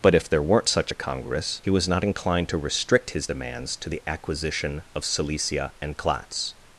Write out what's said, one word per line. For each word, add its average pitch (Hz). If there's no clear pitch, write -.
But 90
if 87
there 76
weren't 98
such -
a -
congress, 65
he 98
was 92
not 92
inclined 87
to 87
restrict -
his -
demands 123
to -
the -
acquisition 78
of 78
Silesia 73
and 73
Glatz. -